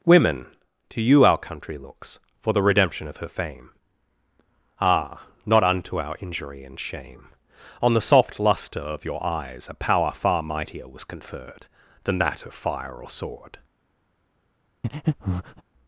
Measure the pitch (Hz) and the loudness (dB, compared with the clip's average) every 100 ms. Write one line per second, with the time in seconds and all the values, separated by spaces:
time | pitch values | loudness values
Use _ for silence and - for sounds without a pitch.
0 | - 170 98 67 - _ _ _ _ - | 8 8 6 0 -10 _ _ _ _ -2
1 | 110 143 107 82 - 78 - 73 67 - | 4 8 8 6 -2 -10 -10 -12 -12 -16
2 | - - _ _ - 101 98 101 92 - | -16 -16 _ _ 0 2 4 4 2 -2
3 | 78 - 82 - 82 65 64 _ _ _ | -12 -10 -10 -6 -8 -10 -20 _ _ _
4 | _ _ _ _ _ _ _ _ 95 87 | _ _ _ _ _ _ _ _ 2 2
5 | 73 67 - _ - 110 92 92 - 90 | 0 -14 -20 _ 2 4 4 0 -4 -6
6 | 73 78 90 85 71 69 67 65 - 76 | -6 -8 -10 -10 -10 -12 -16 -12 -10 -10
7 | 65 62 - _ _ _ - - 123 117 | -14 -20 -20 _ _ _ -20 -2 0 2
8 | - 139 - - 104 101 - - 76 76 | 6 6 4 0 2 2 -2 -10 -8 -8
9 | 80 73 87 80 67 64 - - - 95 | -8 -6 -4 -4 -8 -14 -14 -8 0 2
10 | 78 - 98 87 78 78 76 78 65 65 | 2 0 0 0 -2 -6 -6 -10 -16 -14
11 | - 82 - 69 64 - - _ _ _ | -14 -14 -12 -14 -14 -20 -20 _ _ _
12 | - 92 80 - - - - 69 65 62 | -4 0 -2 -2 -16 -8 -6 -6 -10 -12
13 | - - - - - - _ _ _ _ | -10 -8 -8 -10 -16 -20 _ _ _ _
14 | _ _ _ _ _ _ _ _ 110 151 | _ _ _ _ _ _ _ _ -8 -4
15 | - - 98 90 - - _ _ | -4 -2 -4 -4 -8 -20 _ _